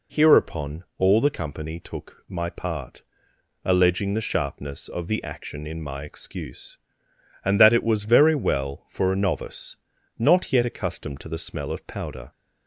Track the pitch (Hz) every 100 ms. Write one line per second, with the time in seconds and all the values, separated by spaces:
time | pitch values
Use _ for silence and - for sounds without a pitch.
0 | _ - 156 131 - 82 71 78 - _
1 | 95 107 139 - 78 78 78 82 - 78
2 | - - _ 87 85 - 90 78 62 -
3 | _ _ _ _ _ _ 95 92 90 90
4 | 98 104 - - 71 - 71 71 - 87
5 | 85 110 - - - 73 76 80 76 69
6 | 73 - - 90 73 64 - - _ _
7 | _ _ _ _ - 101 110 113 110 110
8 | 104 120 156 151 92 73 69 69 _ -
9 | 92 95 98 76 57 - - - _ _
10 | _ - 120 180 - 127 123 - 90 -
11 | - 69 80 80 - 82 71 80 - 104
12 | 82 64 62 _ _ _